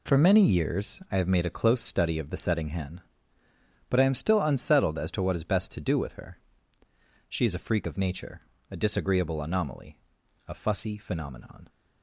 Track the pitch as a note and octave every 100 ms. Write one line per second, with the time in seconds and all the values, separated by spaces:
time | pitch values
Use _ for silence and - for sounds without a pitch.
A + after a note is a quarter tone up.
0 | - C#3 E3+ G#3+ F3+ F2+ D#2 E2+ G#2 -
1 | - F#2+ F2 F#2 E2 - A2+ B2 - -
2 | E2 D#2 D2+ F2 F2+ E2 D#2 E2 C#2 F2
3 | _ _ _ _ _ _ _ _ _ B2
4 | C3+ C3 - A3 D#3 C#3 - D3 F2+ D#2
5 | D#2 - F#2+ F2 E2 F#2+ - - D2 C#3
6 | C#2 - - - _ _ _ _ _ _
7 | _ _ _ - A#2+ E2+ - A2 F2 D#2
8 | F#2+ F2+ - - _ _ _ F2+ G#2 G2+
9 | F2 F#2 D#2+ D2+ D2+ F#2 D2 G1+ - -
10 | _ _ _ _ - F2+ - G2+ A2 G#2+
11 | - F2 C#2+ A#1+ - - - _ _ _